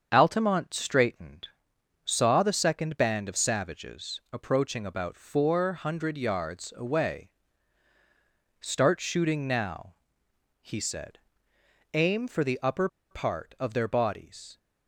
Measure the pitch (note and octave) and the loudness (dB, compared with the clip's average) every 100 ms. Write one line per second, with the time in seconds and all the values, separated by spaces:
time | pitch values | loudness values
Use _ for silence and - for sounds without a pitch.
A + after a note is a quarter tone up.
0 | _ B2 E3 A3 A3 F#3 - - - C#3 | _ 6 6 4 2 0 -2 -8 0 4
1 | A#2+ _ D#2 D2+ - _ _ _ _ _ | 4 _ -18 -18 -20 _ _ _ _ _
2 | - - A#2 C#3+ G3+ - E3+ D#3+ D#3 D3 | -4 2 4 6 4 2 0 0 -4 0
3 | A#2 G#2+ G2+ - - A2 F2 D2+ B1 A#1 | 0 0 -4 -2 0 0 -4 -10 -12 -14
4 | - - _ A#2+ - C3+ C#3 A#2+ G#2 F#2+ | -12 -14 _ -14 0 0 0 -4 -6 -6
5 | F2 - - D3 D3 F3 F#3 F3 D3+ E3 | -6 -8 -2 2 2 2 0 -4 -6 -4
6 | D#3 D3+ A#2+ F#2 E2 F2+ - - A#2+ D#3 | -6 -2 -2 -2 -4 -8 -12 -10 -2 0
7 | A#2+ C#2+ - _ _ _ _ _ _ _ | 0 -4 -14 _ _ _ _ _ _ _
8 | _ _ _ _ _ _ - - C3+ - | _ _ _ _ _ _ -8 4 4 4
9 | - F3 E3 D3+ C3+ B2 G2+ D#2+ F#2+ _ | -2 0 0 0 0 -2 -2 -8 -14 _
10 | _ _ _ _ _ _ - A2 - E2 | _ _ _ _ _ _ -8 -6 -4 -6
11 | - _ _ _ _ _ _ _ _ D3+ | -10 _ _ _ _ _ _ _ _ 0
12 | E3+ G#3 B3 - C3+ B2+ C3 - F#3 _ | 2 0 -2 -2 0 0 -2 0 -4 _
13 | _ - B2 E2 - - B2+ A#2 A2+ A#2+ | _ -4 -4 -4 -10 -8 -4 -2 0 2
14 | A2+ F#2 E2 - - - _ _ | 0 -2 -14 -20 -20 -20 _ _